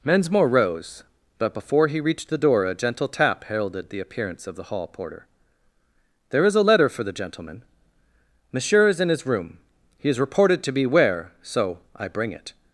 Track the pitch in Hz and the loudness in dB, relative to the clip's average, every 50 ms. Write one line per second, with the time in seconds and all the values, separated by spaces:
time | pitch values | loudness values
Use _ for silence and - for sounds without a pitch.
0 | _ 139 175 196 180 165 196 208 170 127 123 131 110 90 85 82 - - - - | _ 2 2 2 2 2 2 2 2 4 4 2 2 2 -2 -8 -10 -14 -18 -20
1 | - _ _ _ _ _ _ _ 113 107 - 107 - - 143 147 156 147 147 160 | -20 _ _ _ _ _ _ _ -6 -4 -4 -8 -6 0 2 2 2 2 0 -2
2 | 147 160 160 - - - 156 143 147 151 127 104 95 92 92 87 - 120 120 - | -2 -2 -4 -4 -6 -6 -4 0 2 2 2 2 0 -2 -4 -4 -4 -6 -4 -4
3 | 147 131 - - 156 131 95 - - - 107 110 104 98 90 95 - - - 98 | -6 -8 0 0 0 0 0 -4 -8 -6 -4 -4 -4 -4 -6 -10 -12 -10 -10 -10
4 | 92 _ - - 110 92 87 - - 98 85 92 85 - 107 98 85 - - - | -10 _ -8 -6 -6 -6 -8 -10 -12 -12 -12 -12 -10 -8 -8 -8 -8 -10 -10 -12
5 | 92 80 82 - - _ _ _ _ _ _ _ _ _ _ _ _ _ _ _ | -12 -12 -12 -16 -20 _ _ _ _ _ _ _ _ _ _ _ _ _ _ _
6 | _ _ _ _ _ _ - 135 175 208 196 220 202 208 220 202 147 131 - - | _ _ _ _ _ _ 0 2 2 4 2 4 4 6 6 6 4 2 2 -4
7 | 110 98 87 - 98 85 - - 85 78 78 117 - _ _ _ _ _ _ _ | -6 -6 -6 -6 -8 -10 -10 -14 -14 -14 -14 -16 -20 _ _ _ _ _ _ _
8 | _ _ _ _ _ _ _ _ _ _ - 131 - - 208 208 208 208 190 156 | _ _ _ _ _ _ _ _ _ _ -8 -6 0 4 4 6 6 4 4 2
9 | 185 170 165 - - 131 123 98 85 78 - - _ _ _ _ _ _ _ _ | 2 0 0 0 0 -2 -2 -2 -2 -6 -14 -20 _ _ _ _ _ _ _ _
10 | - 143 131 120 139 139 - - 202 190 185 - - 143 131 139 135 123 135 170 | -2 0 0 0 -2 0 4 4 4 4 4 0 -2 -4 -2 0 0 4 4 4
11 | 147 107 90 85 85 - _ _ _ - - 127 104 92 85 - _ _ _ - | 4 4 2 -4 -8 -14 _ _ _ -4 -2 -2 -2 -2 -4 -10 _ _ _ -10
12 | 104 92 - 104 113 110 85 80 _ - _ _ _ _ | -10 -8 -4 -4 -6 -4 -6 -12 _ -20 _ _ _ _